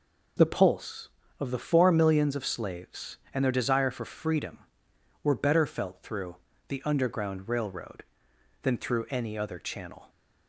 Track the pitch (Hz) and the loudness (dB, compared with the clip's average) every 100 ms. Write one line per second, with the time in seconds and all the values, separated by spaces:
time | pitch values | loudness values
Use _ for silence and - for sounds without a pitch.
0 | _ _ _ - 160 - 185 101 - - | _ _ _ 4 4 6 4 4 -8 -14
1 | - _ _ _ 131 123 - 165 180 165 | -18 _ _ _ -6 -6 2 6 6 6
2 | 160 156 147 139 - - 104 87 95 - | 4 4 2 -2 -6 -4 -4 -6 -12 -14
3 | - - _ 139 135 127 117 135 135 - | -16 -16 _ -2 0 0 0 0 0 -4
4 | 120 - 160 160 90 - - _ _ _ | -12 -6 -2 -2 -4 -12 -20 _ _ _
5 | _ _ 147 123 143 160 147 - 95 - | _ _ -2 0 2 2 0 -2 -6 -8
6 | - 107 90 87 _ _ _ 135 151 147 | -8 -6 -6 -10 _ _ _ -6 0 0
7 | 127 - 101 95 98 120 107 92 - - | 0 -2 -6 -6 -4 -2 -2 -6 -12 -16
8 | - _ _ _ _ _ 135 123 - 120 | -20 _ _ _ _ _ -2 -2 0 -2
9 | 113 127 117 107 104 87 - 110 87 78 | -2 -4 -4 -4 -6 -6 -10 -10 -12 -14
10 | - _ _ _ | -20 _ _ _